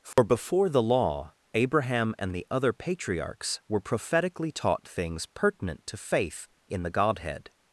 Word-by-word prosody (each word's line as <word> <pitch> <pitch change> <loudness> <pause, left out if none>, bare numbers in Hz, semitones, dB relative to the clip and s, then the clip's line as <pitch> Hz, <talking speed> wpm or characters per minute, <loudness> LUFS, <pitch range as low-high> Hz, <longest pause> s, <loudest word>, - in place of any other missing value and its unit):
For 130 - +5
before 180 - +3
the 185 - +4
law, 115 - +2 0.2
Abraham 120 -3 +3
and 95 -2 -4
the 90 - -6
other 130 +1 +3
patriarchs 165 - -3
were 105 0 +1
prophetically 165 - 0
taught 150 - 0
things 85 -2 -4
pertinent 195 - -1
to - - -7
faith - - -1 0.2
in 95 -3 -5
the 85 - -4
Godhead. 95 -7 0
115 Hz, 150 wpm, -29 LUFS, 90-150 Hz, 0.2 s, For